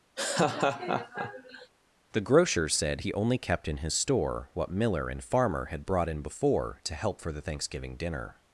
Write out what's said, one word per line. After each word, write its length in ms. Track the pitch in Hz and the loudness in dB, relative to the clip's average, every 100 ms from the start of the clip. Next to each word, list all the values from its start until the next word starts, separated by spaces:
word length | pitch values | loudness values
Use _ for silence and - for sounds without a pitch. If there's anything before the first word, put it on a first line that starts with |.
| _ - - - 147 - 143 139 - - - - - - - - - _ _ _ _ | _ -6 -2 4 2 4 0 0 -2 -2 -2 -8 -8 -10 -16 -20 -20 _ _ _ _
The 80 | 110 | -4
grocer 460 | 98 147 175 - 76 | 6 6 6 2 2
said 340 | - 78 73 | 2 0 0
he 140 | 95 | -2
only 240 | - 113 127 | 0 0 0
kept 320 | - 87 - | 0 0 0
in 100 | 73 | -2
his 140 | 78 | -2
store 580 | - - 127 71 60 - | -2 2 2 2 -2 -6
What 180 | 87 78 | -4 -2
miller 380 | 92 117 82 64 | 0 2 0 -2
and 120 | 69 | -6
farmer 440 | - 127 120 71 64 | 0 2 2 0 -4
had 200 | 78 71 | -6 0
brought 220 | 92 82 | 2 2
in 140 | 76 | -2
before 580 | 73 - 143 101 58 - | -6 0 2 2 0 -6
To 120 | - 80 | -8 -2
help 260 | 107 87 | -4 -2
for 140 | 87 | -6
the 80 | 73 | -4
Thanksgiving 560 | 80 73 - 71 65 65 | -6 -6 -6 -6 -8 -6
Dinner. 400 | 85 73 53 - _ | -4 -4 -8 -14 _